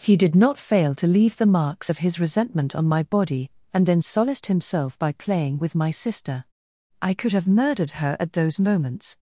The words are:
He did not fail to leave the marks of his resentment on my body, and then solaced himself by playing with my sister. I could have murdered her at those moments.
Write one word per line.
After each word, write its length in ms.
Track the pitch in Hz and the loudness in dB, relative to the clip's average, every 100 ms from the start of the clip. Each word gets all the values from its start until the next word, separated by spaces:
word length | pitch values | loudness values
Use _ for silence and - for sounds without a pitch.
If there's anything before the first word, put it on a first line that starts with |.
He 140 | - 190 | 4 4
did 180 | 185 | 6
not 220 | 170 254 277 | 6 4 0
fail 380 | - 208 151 | 0 0 2
to 100 | 139 | 0
leave 320 | 170 190 220 - | 0 2 2 2
the 80 | |
marks 460 | 208 180 147 165 - | 2 2 0 -4 -6
of 100 | 160 | -2
his 220 | 175 170 | -2 -2
resentment 520 | 165 208 240 165 139 | -2 0 -2 -2 -4
on 120 | - | -2
my 180 | 156 156 | 0 0
body, 480 | 156 208 190 135 135 - _ | 0 -2 -2 -4 -8 -14 _
and 120 | 185 | 0
then 160 | 185 175 | 2 2
solaced 460 | 160 214 240 269 | 0 0 -2 -2
himself 540 | - 185 - 170 135 - | -2 -2 0 -2 -4 -4
by 140 | 156 | -6
playing 440 | - - 185 143 139 | -4 -4 -2 -2 -2
with 180 | 160 | -2
my 140 | 165 160 | -2 -2
sister. 560 | 160 233 - - 131 - _ _ _ _ _ | -2 -4 -6 -8 -10 -12 _ _ _ _ _
I 140 | 185 | -4
could 180 | 190 240 | -2 0
have 140 | 196 180 | 0 2
murdered 460 | 208 277 269 147 | 2 2 0 -4
her 220 | - 143 147 | -2 -4 -2
at 160 | 165 | -4
those 240 | 175 160 160 | 0 -2 0
moments. 580 | 196 196 131 123 - - _ | 0 0 -2 -6 -12 -14 _